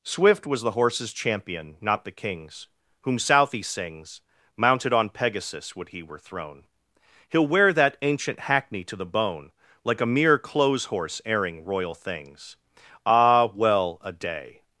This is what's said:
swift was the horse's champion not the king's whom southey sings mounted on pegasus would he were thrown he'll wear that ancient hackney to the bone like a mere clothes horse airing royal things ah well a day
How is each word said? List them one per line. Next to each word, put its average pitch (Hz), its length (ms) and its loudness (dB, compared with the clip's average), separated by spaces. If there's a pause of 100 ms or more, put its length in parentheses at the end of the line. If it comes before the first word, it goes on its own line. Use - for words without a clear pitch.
swift 202 440 2
was 131 160 -4
the 117 80 0
horse's 117 420 0
champion 87 680 -6
not 107 260 -2
the 95 60 -12
king's 85 560 -12 (340)
whom 123 180 -4
southey 143 420 2
sings 80 600 -12 (360)
mounted 123 360 2
on 110 160 2
pegasus 101 680 -6
would 90 140 -12
he 87 120 -14
were 76 160 -18
thrown 76 460 -14 (680)
he'll 165 160 2
wear 190 260 4
that 147 300 4
ancient 143 380 -4
hackney 127 460 -2
to - 100 -12
the 92 100 -8
bone 87 460 -4 (320)
like 120 180 -2
a 117 60 2
mere 143 320 4
clothes 139 460 0
horse 85 380 -6
airing 90 420 -4
royal 92 280 -4
things 76 640 -12 (480)
ah 120 480 6
well 98 480 2
a 98 100 -10
day 80 500 -10 (200)